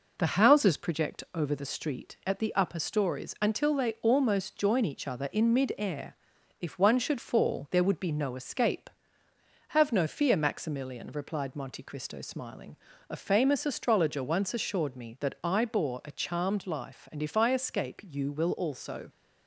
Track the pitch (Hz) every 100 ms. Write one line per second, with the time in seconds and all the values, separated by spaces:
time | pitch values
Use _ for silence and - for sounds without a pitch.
0 | _ - 165 - 226 285 208 - - 156
1 | 151 - - 165 139 139 139 - 160 127
2 | - - - 196 220 - 180 165 - 214
3 | 190 143 - - 214 214 294 285 240 -
4 | 226 269 254 202 - - 202 247 190 -
5 | - 123 139 214 233 240 269 - 208 139
6 | - - _ _ _ _ 165 - 196 247
7 | - 269 - 233 131 - 143 180 180 180
8 | 180 147 139 127 - - 226 123 - _
9 | _ _ _ _ _ _ _ 302 302 220
10 | 156 - 285 180 147 - - 143 131 123
11 | 123 139 139 156 135 143 135 - - 135
12 | - 143 135 - 120 - - 151 - -
13 | _ 131 - 202 269 285 294 - - 214
14 | 156 151 127 175 196 233 - 190 147 127
15 | 117 117 139 - 170 196 233 214 147 123
16 | - - - 175 185 202 196 151 120 -
17 | - 151 151 220 226 254 - 202 127 -
18 | 190 143 139 147 170 - 170 135 - 131
19 | 135 _ _ _